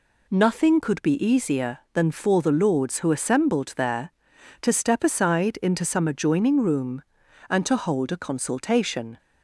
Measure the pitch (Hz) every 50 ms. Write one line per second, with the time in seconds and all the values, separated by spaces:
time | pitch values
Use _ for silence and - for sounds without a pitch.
0 | _ _ _ _ _ _ 196 185 214 226 - - 320 320 320 320 - - 202 -
1 | - 151 143 - - 214 254 262 - - 143 131 127 120 123 - _ _ _ 170
2 | 170 160 151 - - 208 196 180 151 165 147 156 196 214 180 143 131 123 - -
3 | - 165 151 - - - 226 277 330 294 185 143 135 - - - 131 123 117 117
4 | 127 180 _ _ _ _ _ _ - - - _ - 240 226 - - - 233 233
5 | - 311 - - 202 170 170 165 185 214 - - - 185 180 - 180 - - 190
6 | 165 156 143 - - 151 156 175 208 262 294 285 233 180 151 139 131 127 127 135
7 | _ _ _ _ _ _ _ - - - - 190 - - 262 240 - 180 147 131
8 | 131 127 180 - - - 139 127 - - 127 131 - - 233 240 214 - - 135
9 | 113 113 117 - _ _ _ _